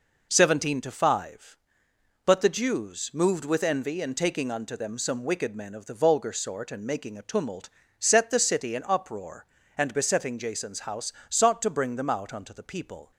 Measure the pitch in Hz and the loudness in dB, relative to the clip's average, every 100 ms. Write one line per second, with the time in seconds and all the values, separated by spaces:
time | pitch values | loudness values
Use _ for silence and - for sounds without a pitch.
0 | _ _ _ 196 170 151 151 139 - - | _ _ _ 6 6 6 0 -2 -6 0
1 | 160 113 80 73 - _ _ _ _ _ | 2 2 -2 -18 -20 _ _ _ _ _
2 | _ _ - 190 196 170 254 180 104 87 | _ _ 4 6 4 2 0 -2 -4 -8
3 | - 143 180 180 143 160 175 139 127 170 | -8 2 2 2 0 2 2 0 -2 -4
4 | 143 135 175 170 131 117 110 120 110 117 | -4 0 0 0 -4 -4 -6 -6 -6 -4
5 | - 123 123 - 120 107 104 107 101 113 | -4 -2 -2 -2 -2 -6 -10 -12 -12 2
6 | 160 147 113 - - 95 120 107 110 147 | 4 4 0 -6 -6 -8 -8 -8 -4 -4
7 | 113 104 - 214 135 90 - _ _ _ | -6 -12 -4 -2 -2 -8 -14 _ _ _
8 | - 220 226 247 - 165 123 117 - 190 | 6 6 6 0 2 0 0 -4 0 0
9 | - 107 87 - - _ _ - 143 139 | 0 -10 -10 -14 -20 _ _ -2 0 0
10 | - 175 139 120 117 104 110 98 - 107 | 2 0 0 -6 -6 -6 -8 -10 -8 -8
11 | - - - - 233 226 214 143 127 120 | -8 -12 -4 4 4 4 -2 0 -2 -2
12 | 139 110 101 110 95 101 - 185 - 87 | -2 -2 -4 -12 -12 -16 -12 -12 -10 -14
13 | 73 | -16